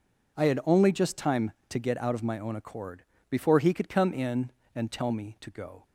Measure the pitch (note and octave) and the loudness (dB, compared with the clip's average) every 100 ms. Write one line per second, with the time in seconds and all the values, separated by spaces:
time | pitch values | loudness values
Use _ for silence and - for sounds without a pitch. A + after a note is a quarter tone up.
0 | _ _ _ - D3+ C3+ D#3 F3 G3 E3+ | _ _ _ 0 2 2 4 6 6 4
1 | F#3 - D3+ B2+ A2 - _ B2 A#2+ A#2+ | -2 0 -2 0 -2 -6 _ -4 -2 -2
2 | A#2+ A#2+ A#2 A2 G#2+ G#2+ - A#2 F#2+ F2+ | -2 -2 -4 -4 -6 -8 -10 -12 -12 -14
3 | _ _ _ B2+ - D#3 D#3+ F3+ - G3 | _ _ _ -2 4 6 4 0 -2 0
4 | F#3 C3 B2+ A#2+ B2+ _ _ B2 A2+ - | 0 0 -2 -2 -4 _ _ -6 -6 -4
5 | B2 A2 G#2 G#2+ - G#2 F2+ F#2 _ | -4 -4 -8 -14 -16 -12 -14 -14 _